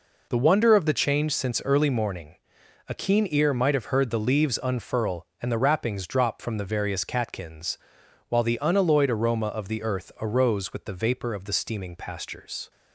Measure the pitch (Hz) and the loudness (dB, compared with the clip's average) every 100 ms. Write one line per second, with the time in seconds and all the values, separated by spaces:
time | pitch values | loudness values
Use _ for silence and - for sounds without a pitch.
0 | _ _ _ 120 139 196 233 214 156 139 | _ _ _ 2 4 6 6 6 4 0
1 | - 147 151 - 131 - - 143 147 120 | 0 0 0 -2 -2 -4 0 2 2 2
2 | 107 90 76 - _ _ _ _ - 123 | -2 -4 -12 -20 _ _ _ _ -12 -6
3 | - 208 214 147 151 127 131 139 - 135 | 0 2 2 2 2 2 2 0 0 0
4 | 131 110 110 143 151 - 127 123 - 127 | 2 0 2 2 2 0 -2 -4 -2 -2
5 | 107 87 _ _ 127 117 131 151 120 98 | 0 -4 _ _ -2 2 2 2 -2 -4
6 | 92 131 120 - - 110 95 107 104 98 | -2 0 0 -2 -6 -4 -2 -2 0 -2
7 | - 123 120 - 85 80 85 - _ _ | -2 -4 -4 -6 -12 -10 -10 -10 _ _
8 | _ _ _ 120 117 117 151 196 180 151 | _ _ _ 0 2 0 0 2 4 4
9 | 139 110 117 113 107 110 98 110 110 98 | 4 2 0 0 -2 -4 -4 -4 -2 -4
10 | - - 110 120 127 101 92 107 - 92 | -6 -8 -2 2 2 0 -4 -8 -8 -2
11 | 113 127 120 104 98 104 - 107 90 85 | -2 -2 -4 -6 -4 -4 -4 -6 -6 -10
12 | - 85 - - - - - _ _ | -10 -10 -10 -14 -12 -14 -14 _ _